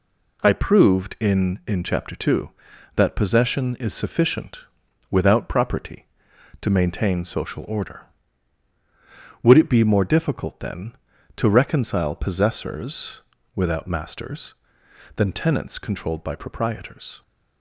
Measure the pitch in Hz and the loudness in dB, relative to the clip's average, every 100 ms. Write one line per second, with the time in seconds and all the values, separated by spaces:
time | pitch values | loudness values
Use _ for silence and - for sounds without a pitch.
0 | _ _ _ _ 104 - - 202 120 95 | _ _ _ _ 0 0 2 6 6 4
1 | 92 - 107 98 92 90 - 95 85 78 | -2 -2 0 2 0 -2 -4 -4 -2 -4
2 | - - - 113 - _ - - - - | -4 -4 0 0 -2 _ -20 -20 -8 0
3 | 98 - 98 113 123 - 127 123 113 - | 2 2 2 2 2 -2 -4 -4 -6 -4
4 | - - 165 - - - - _ _ _ | -4 0 0 -2 -10 -18 -20 _ _ _
5 | _ 95 95 110 - 127 127 - - - | _ 2 4 2 2 -2 0 -4 -8 -18
6 | _ _ _ _ - - - 98 90 - | _ _ _ _ -20 -6 0 2 2 0
7 | 104 87 85 - 73 - - 107 95 - | -2 -2 -4 -6 -6 -10 -6 -6 -6 -10
8 | - _ _ _ _ _ _ _ _ _ | -20 _ _ _ _ _ _ _ _ _
9 | _ - - - 117 131 160 117 110 101 | _ -20 -20 0 6 6 6 2 4 2
10 | 92 160 - - 80 _ 58 85 107 _ | 4 0 0 -6 -8 _ -12 -10 -12 _
11 | _ _ _ - 113 107 135 147 117 95 | _ _ _ -2 4 4 4 -2 -2 -2
12 | 76 76 - 90 107 - - - 120 - | -2 -2 -4 0 0 0 -6 -10 -8 -6
13 | - - _ _ _ - 87 80 - 82 | -8 -12 _ _ _ -4 -2 -2 -4 -6
14 | 78 - - 156 - _ _ _ _ - | -6 -10 -10 -10 -12 _ _ _ _ -20
15 | - - 101 - 165 139 - - - 98 | -16 -4 -4 0 -2 -2 -4 -8 -6 -6
16 | 85 80 - 73 - - 117 107 - - | -4 -6 -6 -8 -10 -6 -6 -6 -14 -16
17 | - - _ _ _ _ | -18 -18 _ _ _ _